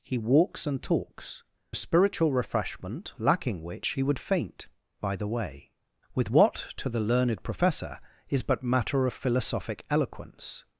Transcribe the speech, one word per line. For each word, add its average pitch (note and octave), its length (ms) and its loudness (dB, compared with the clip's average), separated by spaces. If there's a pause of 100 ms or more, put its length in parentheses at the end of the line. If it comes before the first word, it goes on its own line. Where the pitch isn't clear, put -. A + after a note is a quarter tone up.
He - 160 -4
walks B2 480 4
and C#3 160 -2
talks, - 600 -4 (260)
a - 60 -6
spiritual F3 560 2
refreshment A#2+ 840 -2
lacking A2 440 0
which F2 280 -6
he C3+ 120 -2
would C3+ 160 0
faint - 500 -4 (300)
by G2 160 -2
the G2+ 140 -4
way, F#2 440 -6 (440)
with B2 140 0
what E3+ 480 4
to - 100 -4
the A#2 120 -2
learned A#2+ 440 2
professor F#2 560 0 (300)
is C3 120 0
but B2+ 220 0
matter B2+ 420 0
of B2 80 -2
philosophic A#2+ 760 -2
eloquence. - 760 -4 (160)